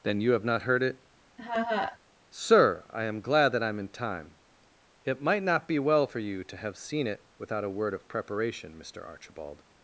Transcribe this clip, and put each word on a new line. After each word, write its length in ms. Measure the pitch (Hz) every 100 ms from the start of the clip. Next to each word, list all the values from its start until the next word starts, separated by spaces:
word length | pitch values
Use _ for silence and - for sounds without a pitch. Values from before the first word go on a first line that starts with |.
"Then 160 | 107 104
you 120 | 117
have 140 | 117
not 180 | 113 117
heard 180 | 117 127
it, 240 | 131 - _ _ _ - 233 226 233 214 - - _ _ _
sir! 540 | - - 226 123 85 -
I 100 | 113
am 200 | 110 107
glad 340 | 107 151 139
that 100 | 123
I'm 160 | 113 104
in 80 | 98
time. 480 | - 120 87 78 - _ _ _ _ _ _
It 160 | - 135
might 220 | 143 202
not 220 | 190 160
be 140 | - 143
well 280 | 139 151
for 140 | 135 120
you 240 | 104 95
to 140 | 90 95
have 180 | 107
seen 320 | 92 - 151 120
it 200 | 101 _ _
without 280 | 107 107
a 60 | 104
word 220 | 95 107
of 160 | 95 -
preparation, 680 | 113 - 104 117 104 80 80
Mister 260 | - 92
Archibald." 580 | 90 82 - 73 76 73 _ _